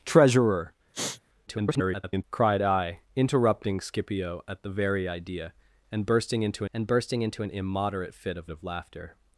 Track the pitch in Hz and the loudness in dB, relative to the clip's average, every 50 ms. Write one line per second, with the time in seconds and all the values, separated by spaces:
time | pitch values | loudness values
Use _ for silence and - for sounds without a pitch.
0 | _ - - 165 147 131 117 127 120 110 98 87 80 - _ _ _ _ _ - | _ 6 8 8 8 10 8 6 4 4 0 0 -4 -8 _ _ _ _ _ -8
1 | - - - - _ _ _ _ _ - - 110 104 101 - - 95 95 92 101 | -8 -8 -8 -12 _ _ _ _ _ -10 -6 -2 -2 0 0 2 0 0 -2 -4
2 | - 98 - 95 - _ - - 117 107 104 98 101 98 95 95 90 87 87 - | -6 -2 -4 -4 -4 _ 0 2 4 4 4 4 4 4 4 2 0 -2 -6 -10
3 | _ _ _ 131 131 131 147 131 120 110 104 - - 107 98 92 - - - 107 | _ _ _ 0 0 2 4 4 4 4 2 2 -2 -2 -2 -2 -4 -4 -6 -6
4 | 98 - 104 95 92 87 85 87 - - 98 - - 101 95 104 101 98 98 98 | -4 -2 -4 -4 -4 -4 -6 -8 -10 -12 -12 -10 -10 -8 -4 -2 0 0 0 0
5 | 92 90 87 87 87 95 90 85 80 82 _ _ _ _ _ _ _ _ 113 107 | -2 -4 -6 -8 -8 -8 -8 -8 -8 -10 _ _ _ _ _ _ _ _ -6 -4
6 | 101 95 113 117 - - 123 113 110 104 98 - 107 98 - 117 110 104 120 123 | 0 2 2 2 2 0 -2 0 0 -2 -2 -4 -8 -6 -4 -6 -2 0 0 0
7 | - - 127 120 113 110 - - 107 98 - 98 95 95 95 98 101 101 98 95 | 0 -2 -4 -2 -2 -4 -4 -6 -8 -6 -6 -6 -6 -4 -2 -2 -2 -2 -4 -4
8 | 90 - - - - 98 87 87 85 - 80 78 - 90 87 87 - _ - 73 | -8 -8 -12 -8 -8 -8 -8 -8 -10 -12 -14 -12 -10 -8 -8 -8 -10 _ -16 -16
9 | 71 - - _ _ _ _ | -16 -16 -18 _ _ _ _